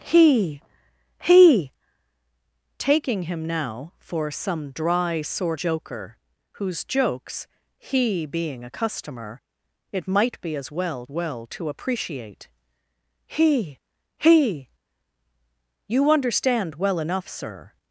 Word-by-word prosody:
"He, 245 - +5 0.6
he!" 330 - +8 1.1
taking 275 - +1
him 165 -1 -5
now 155 -2 -5
for 155 -3 -5
some 155 -4 -5
dry 170 +2 -1
sort 165 +1 -3
joker, 150 - -5 0.3
whose 185 -5 -5
jokes, 265 0 -2 0.3
he 245 - -1
being 150 -5 -5
a 120 - -11
customer, 120 - -7 0.5
it 190 -3 -5
might 205 +6 +1
be 165 -4 -5
as 140 -1 -7
well 155 -7 -4
well 145 -7 -5
to 160 +7 -7
appreciate, 145 - -6 0.8
"he, 270 - +1 0.4
he! 265 - +4 1.2
You 270 +7 +2
understand 245 - +1
well 190 0 0
enough, 180 +4 -3
sir. - - -10
170 Hz, 105 wpm, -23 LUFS, 150-235 Hz, 1.2 s, he